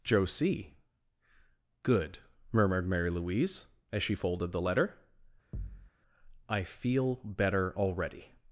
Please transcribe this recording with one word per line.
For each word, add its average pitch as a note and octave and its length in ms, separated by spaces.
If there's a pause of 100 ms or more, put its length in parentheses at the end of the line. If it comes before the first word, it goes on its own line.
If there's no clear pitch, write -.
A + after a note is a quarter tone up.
Josie G#2+ 720 (1040)
"Good!" F#2 360 (320)
murmured F#2+ 360
Mary F2 220
Louise, F2+ 580 (240)
as G#2 120
she G#2+ 120
folded F2 380
the F2 100
letter. F#2 340 (1500)
"I G#2 160
feel B2+ 580
better F#2+ 540
already. F#2 560 (180)